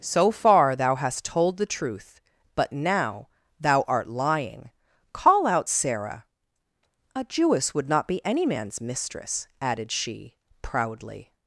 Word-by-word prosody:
"So 180 +5 +4
far 205 -11 +6
thou 130 0 +2
hast 130 -1 -4
told 175 +2 0
the 210 - -2
truth, 105 - -7 0.3
but - - -1
now 145 - -2 0.3
thou - - +4
art - - -1
lying," 140 +7 -3 0.4
call 405 +1 +6
out - - +1
Sarah. - - -1 0.9
"A 260 - -4
Jewess 320 - +1
would 145 -2 -3
not 155 -1 +2
be 185 0 -4
any 340 +4 0
man's 110 - -4
mistress," 125 +3 -5
added 115 -4 -4
she, - - -5 0.3
proudly. 115 -1 -6
145 Hz, 135 wpm, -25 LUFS, 120-190 Hz, 0.9 s, far